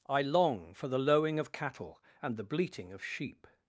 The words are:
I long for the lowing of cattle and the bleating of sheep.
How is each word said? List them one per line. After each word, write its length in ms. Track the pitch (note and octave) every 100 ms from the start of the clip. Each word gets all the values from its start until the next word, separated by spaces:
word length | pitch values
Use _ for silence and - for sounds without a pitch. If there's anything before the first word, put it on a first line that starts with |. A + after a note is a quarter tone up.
| -
I 160 | C#3
long 500 | C#3 E3 E3+ G#2+ E2
for 140 | G2 C#3
the 100 | C3
lowing 400 | C3+ D3+ D#3 D#3
of 140 | D3
cattle 500 | - C#3+ - F2+ - _ _
and 160 | C#3+ A2
the 60 |
bleating 480 | G2+ D3+ F3+ - F2+
of 100 | G2
sheep. 420 | - - C#3 - - _